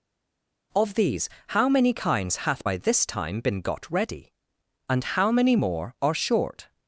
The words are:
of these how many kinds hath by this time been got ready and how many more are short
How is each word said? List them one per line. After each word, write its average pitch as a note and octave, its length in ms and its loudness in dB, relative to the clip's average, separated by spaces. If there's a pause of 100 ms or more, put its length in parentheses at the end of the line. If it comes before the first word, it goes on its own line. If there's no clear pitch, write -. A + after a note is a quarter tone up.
(720)
of G#3 200 0
these C3+ 340 0 (200)
how A3+ 200 2
many C4 260 4
kinds G#2+ 540 -2
hath C#3+ 180 -4
by G2 140 -2
this - 300 0
time F#2+ 340 -4
been G2+ 220 -2
got - 280 -6
ready E3+ 420 -6 (560)
and B2+ 160 0 (140)
how G3+ 140 2
many B3 240 4
more G2 480 0
are D#3 120 2
short - 540 -2 (200)